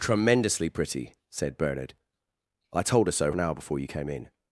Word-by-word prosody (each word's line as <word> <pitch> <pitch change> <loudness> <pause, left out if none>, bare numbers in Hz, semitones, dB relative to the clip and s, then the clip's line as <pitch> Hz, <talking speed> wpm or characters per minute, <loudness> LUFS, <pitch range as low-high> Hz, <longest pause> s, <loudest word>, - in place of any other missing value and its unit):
"Tremendously 110 -6 +4
pretty!" 65 -3 -4 0.2
said 70 -2 -5
Bernard. 70 -4 -2 0.8
"I - - +2
told - - +4
her - - +3
so 75 - +2
an 90 - -3
hour 85 -3 0
before 70 - -5
you 70 - -5
came 75 +1 -6
in." 70 - -8
75 Hz, 185 wpm, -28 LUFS, 70-90 Hz, 0.8 s, Tremendously